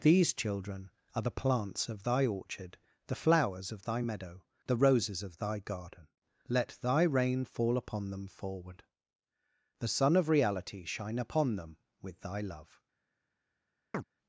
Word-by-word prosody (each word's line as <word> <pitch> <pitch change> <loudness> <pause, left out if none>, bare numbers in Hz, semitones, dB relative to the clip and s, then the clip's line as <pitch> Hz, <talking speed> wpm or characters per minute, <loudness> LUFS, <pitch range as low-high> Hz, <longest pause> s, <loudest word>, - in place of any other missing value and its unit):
These 170 +3 +7
children 100 -2 -4 0.3
are - - +1
the - - -1
plants 125 -8 0
of 105 -3 -7
thy 125 +3 +3
orchard, 95 -4 -5 0.3
the - - -2
flowers 120 - +3
of 105 -3 -9
thy 115 +4 -1
meadow, 95 -7 -6 0.2
the 125 -2 +2
roses 115 -8 +5
of 90 -5 -10
thy 105 0 -3
garden. 90 -4 -9 0.4
Let 125 0 0
thy 130 +7 +4
rain 130 -4 +3
fall 120 +1 +1
upon 105 -4 -4
them; 95 0 -7
forward 95 -2 -10 1.0
the 115 - -2
Sun 140 - +5
of 175 -4 +4
Reality 100 - +2
shine 110 +7 -4
upon 125 -1 +1
them 80 -4 -10 0.2
with 95 -1 -11
thy 100 +2 -6
love. 85 -7 -10
105 Hz, 145 wpm, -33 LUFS, 95-125 Hz, 1.0 s, These